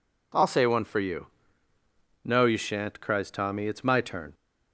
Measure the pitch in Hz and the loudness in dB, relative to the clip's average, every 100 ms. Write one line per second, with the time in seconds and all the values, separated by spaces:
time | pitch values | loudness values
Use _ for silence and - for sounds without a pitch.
0 | _ _ _ 165 170 151 123 117 104 107 | _ _ _ 2 2 4 4 2 0 -4
1 | 95 80 - _ _ _ _ _ _ _ | -2 -6 -10 _ _ _ _ _ _ _
2 | _ _ - 123 123 110 - 104 104 - | _ _ 0 4 4 2 -2 -4 -4 -6
3 | - 104 95 - 101 101 107 107 131 127 | -2 -2 -2 -4 -4 -2 -4 -2 0 0
4 | - 90 73 - _ _ _ | 0 -10 -12 -18 _ _ _